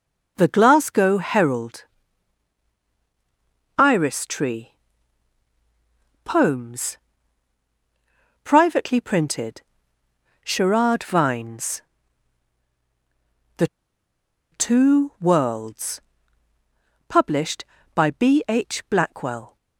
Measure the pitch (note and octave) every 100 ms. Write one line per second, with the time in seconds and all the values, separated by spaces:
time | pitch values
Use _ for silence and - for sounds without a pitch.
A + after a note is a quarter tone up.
0 | _ _ _ - E3+ - A#3 D4+ - -
1 | F#3+ G3 E3+ A3+ D3 A#2+ A#2 - _ _
2 | _ _ _ _ _ _ _ _ _ _
3 | _ _ _ _ _ _ _ - C#4+ A3
4 | D3 - - - C3+ A2+ A#2 _ _ _
5 | _ _ _ _ _ _ _ _ _ _
6 | _ _ - E4+ G3+ C3 A#2+ A#2+ - -
7 | _ _ _ _ _ _ _ _ _ _
8 | _ _ _ _ - D4 E4+ - - B3
9 | - F#3 D3+ - A2+ - _ _ _ _
10 | _ _ _ _ - - F#3 A3 A#3 A#3
11 | - F3+ C#3 A#2+ A2+ A#2 - - _ _
12 | _ _ _ _ _ _ _ _ _ _
13 | _ _ _ _ _ - E3+ _ _ _
14 | _ _ _ _ _ - - A#3+ C4+ C#4+
15 | C#4+ _ F3 E3+ B2 A2+ A2 A2 - -
16 | _ _ _ _ _ _ _ _ _ _
17 | _ F4 - C#3 D#3+ - - _ _ -
18 | D#3 - B3 C#4+ - A3+ - - _ G3
19 | D#3+ - C3+ A#2 A2+ _ _